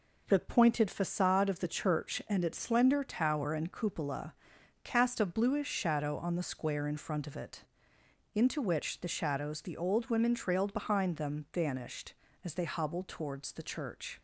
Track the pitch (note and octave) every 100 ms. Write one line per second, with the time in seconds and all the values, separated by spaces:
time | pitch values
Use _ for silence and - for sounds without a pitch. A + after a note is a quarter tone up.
0 | _ _ - F#3+ - - A#3 A#3 G#3 -
1 | F#3 - F#3 F#3+ G3 F3+ F3 - G3 E3
2 | - - - G3+ F3 - - A#3 B3+ C#4+
3 | C4+ - D#3 D3+ D3 D#3 E3 - G#3+ -
4 | C#3+ B2+ D3 - - - - _ - A#3+
5 | B3 - G3 A3 B3 C#4+ C#4+ - F3 D3+
6 | D3 D3 F3 F3 F3+ - D#3 D3 D3 D3+
7 | - D3+ C#3+ C3+ B2+ - - _ _ _
8 | _ _ _ G#3 B3+ D#4 G#3+ D#3+ - -
9 | F3 - - - D3 D#3 - - F3+ G#3+
10 | A#3 A3+ A#3 A#3+ - F3+ G3+ G3+ - G3+
11 | F#3 D#3+ D3 D3 - F3 D#3 C3 A#2+ -
12 | - - _ _ E3+ - E3+ - D#3 E3+
13 | F#3+ - D3 C#3 - - - - C3+ -
14 | - -